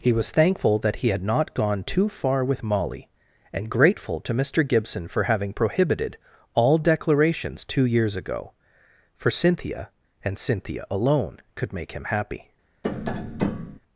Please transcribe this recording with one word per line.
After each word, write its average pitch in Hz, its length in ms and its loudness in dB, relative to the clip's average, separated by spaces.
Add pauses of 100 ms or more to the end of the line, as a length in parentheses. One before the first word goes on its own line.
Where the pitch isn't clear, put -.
He 123 120 4
was 113 180 0
thankful 156 480 4
that 110 180 -2
he 123 120 0
had 95 120 -2
not 113 320 -2
gone 104 300 0
too 202 260 0
far 135 340 -2
with 131 200 -2
Molly, 90 440 -2 (460)
and 110 160 -4
grateful 113 520 2
to - 120 -4
Mister 131 300 0
Gibson 110 440 0
for 101 160 -2
having 101 300 0
prohibited 110 640 0 (380)
all 131 240 6
declarations 151 840 2
two - 220 2
years 113 300 2
ago; 62 380 -6 (640)
for - 140 0
Cynthia, - 640 0 (320)
and 98 160 -4
Cynthia 90 500 -4
alone, 110 480 0 (160)
could - 180 -6
make 85 200 -10
him - 140 -10
happy. - 460 -6 (1400)